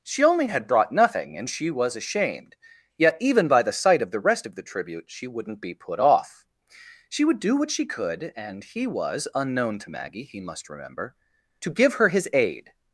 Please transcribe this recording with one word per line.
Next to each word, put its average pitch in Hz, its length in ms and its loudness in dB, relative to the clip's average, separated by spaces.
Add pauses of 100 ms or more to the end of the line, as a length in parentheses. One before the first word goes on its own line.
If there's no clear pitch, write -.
She - 200 -2
only 330 240 4
had 135 200 -4
brought 117 240 4
nothing, 90 460 2
and 110 120 -8
she 160 200 -6
was 123 260 -2
ashamed; 113 600 -6 (420)
yet 160 220 4
even 233 280 4
by 127 160 6
the 104 80 0
sight 170 300 4
of 98 100 -4
the 110 80 -4
rest 202 280 0
of 101 100 -12
the 95 60 -10
tribute 85 460 -8
she - 200 -12
wouldn't 110 320 -10
be 87 140 -10
put - 260 -10
off. - 460 4 (640)
She - 140 0
would 302 160 2
do 214 160 0
what 302 160 -2
she 294 140 -4
could, 92 500 -6
and 104 280 -12
he 247 220 -8
was, 101 480 -4
unknown 127 460 -2
to - 100 -16
Maggie, 73 340 -12
he 104 160 -14
must 82 300 -14
remember, 73 460 -12 (440)
to 175 100 -6
give 240 260 2
her 208 140 4
his 180 220 0
aid. 95 400 0 (220)